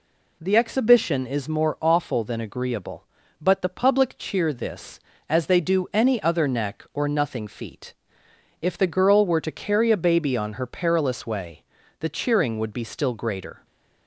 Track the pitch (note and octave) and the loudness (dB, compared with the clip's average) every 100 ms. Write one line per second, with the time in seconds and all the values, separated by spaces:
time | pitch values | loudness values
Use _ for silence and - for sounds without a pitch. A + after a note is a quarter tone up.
0 | _ _ _ _ E3 G#3 A#3+ C4 A3+ A#3+ | _ _ _ _ 2 2 2 -2 6 6
1 | - C#3 B2 C#3+ C3 D#3 D#3 - D#3+ E3 | 6 -2 0 -4 -2 0 0 0 2 2
2 | - B2+ A2+ A2+ A2 B2 B2+ A2 F#2 E2+ | 2 -2 -2 -4 -4 -4 -2 -4 -6 -12
3 | _ _ _ _ D#3 G3 F#3 - B3+ B3+ | _ _ _ _ 0 0 -2 0 0 2
4 | C4 - - F#3+ D#3+ B2 G2+ F2+ - - | 0 -2 -4 -2 0 -2 -6 -6 -14 -20
5 | _ _ _ E3 D#3+ F3+ D#3+ F#3+ F3+ G#3 | _ _ _ 0 2 0 2 0 0 0
6 | B3 B3+ D#3+ E3+ C#3+ B2 G#2 - - D3 | 2 2 0 0 0 0 -4 -6 -10 -4
7 | D3 D3 D3 B2 G#2+ - G2 - - _ | -2 0 -2 -4 -8 -10 -12 -12 -20 _
8 | _ _ _ _ _ _ F3+ - F#3 E3 | _ _ _ _ _ _ -6 -2 -2 2
9 | F#3+ G#3 G3 E3 D#3 - - G#3 A#3 G#3 | 4 4 4 0 -2 -8 -2 0 2 2
10 | E3+ E3+ D3 A#2+ G#2+ G#2+ B2+ - E3+ E3+ | 2 2 2 -2 -4 -6 -8 -4 0 0
11 | C#3+ B2 - G#2 F2 D#2 _ _ _ _ | 0 -4 -4 -6 -6 -14 _ _ _ _
12 | D#3+ - - A3+ B2+ A2 A2 B2 A2+ - | -8 -4 0 2 0 -2 -4 -4 -8 -2
13 | C#3 A2+ A#2 G2 E2+ - _ _ _ _ | -2 -2 -4 -4 -8 -16 _ _ _ _